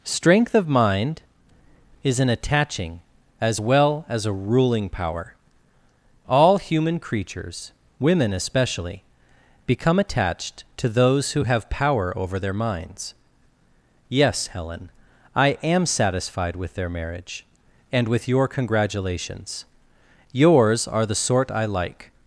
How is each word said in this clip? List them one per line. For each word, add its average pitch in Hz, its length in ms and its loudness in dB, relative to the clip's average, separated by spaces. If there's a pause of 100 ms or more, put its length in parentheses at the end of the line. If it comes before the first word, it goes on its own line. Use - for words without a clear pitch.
Strength 202 520 4
of 196 120 4
mind 120 540 2 (800)
is 131 160 0
an 135 80 4
attaching 110 720 -2 (380)
as 113 220 -2
well 143 480 2
as 113 180 -4
a 107 60 0
ruling 107 560 2
power: 85 460 -6 (960)
all 160 280 6
human 165 440 -2
creatures, 90 720 -8 (240)
women 135 340 2
especially, 92 680 -4 (640)
become 170 320 2
attached - 640 -2 (140)
to - 120 -2
those 127 440 2
who 147 120 -2
have 117 240 0
power 127 480 0
over 92 220 -4
their 95 160 -4
minds. 98 600 -6 (960)
Yes, 131 440 2
Helen, 85 400 -12 (420)
I 139 300 2
am 175 200 2
satisfied 90 720 -2
with 87 220 -8
their 90 140 -6
marriage, 85 540 -10 (480)
and 123 140 0
with 113 220 -2
your 131 180 2
congratulations: 101 1160 -4 (680)
yours 123 560 4
are 110 200 0
the 107 100 -2
sort 131 340 0
I 110 160 -2
like. 92 460 -6 (140)